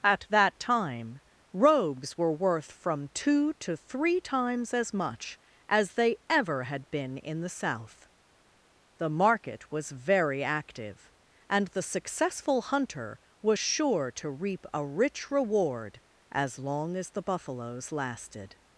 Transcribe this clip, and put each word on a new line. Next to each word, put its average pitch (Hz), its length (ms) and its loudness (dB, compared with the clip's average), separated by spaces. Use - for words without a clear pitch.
At 202 260 4
that 202 280 6
time 135 600 -2
robes 170 640 4
were 170 140 4
worth 160 400 0
from 147 420 -4
two 294 400 2
to 170 240 -6
three 339 420 0
times 247 540 -2
as 240 200 0
much 165 460 -4
as 208 240 2
they 233 240 2
ever 165 340 2
had 131 260 -6
been 135 280 -4
in 156 240 -6
the 175 120 -6
south, 117 540 -6
the 160 120 -2
market 165 640 2
was 151 200 -6
very 143 520 2
active, 131 680 -6
and 202 180 2
the 180 160 -4
successful - 760 -2
hunter 147 580 -4
was 214 180 2
sure 190 540 0
to - 180 -8
reap 180 420 -4
a 147 120 -2
rich 170 460 -2
reward 190 680 0
as 135 280 -2
long 147 360 -4
as 185 160 -6
the 202 120 -6
buffaloes 127 680 -6
lasted. 120 680 -8